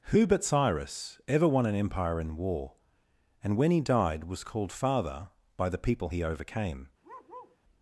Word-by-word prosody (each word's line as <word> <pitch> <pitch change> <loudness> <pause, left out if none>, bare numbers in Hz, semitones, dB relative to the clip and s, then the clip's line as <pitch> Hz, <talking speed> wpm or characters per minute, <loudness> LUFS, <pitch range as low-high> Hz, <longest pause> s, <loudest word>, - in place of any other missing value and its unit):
Who 215 +3 +6
but 200 -4 +4
Cyrus 125 - 0
ever 155 +6 +5
won 135 -5 +4
an 105 -2 +1
empire 90 -4 -1
in 80 -1 -6
war, 85 -6 -4 0.7
and 105 +1 0
when 145 +8 +4
he 170 -2 +5
died 100 - +2
was 90 +2 -8
called 105 -5 -5
father 100 - -2 0.3
by 90 - 0
the 90 - -3
people 115 -7 -2
he 85 0 -4
overcame? 80 -3 -5
100 Hz, 160 wpm, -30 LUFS, 80-130 Hz, 0.7 s, Who